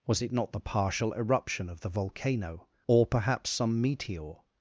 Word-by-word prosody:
Was 115 0 +2
it 120 - -3
not 120 -4 -1
the 105 - -5
partial 105 +2 0
eruption 115 -5 0
of 85 -1 -12
the - - -5
volcano, 95 -2 -3 0.2
or 120 -2 +7
perhaps 125 0 0
some 115 -1 +1
meteor?" 100 - -3
110 Hz, 170 wpm, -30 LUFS, 95-120 Hz, 0.2 s, or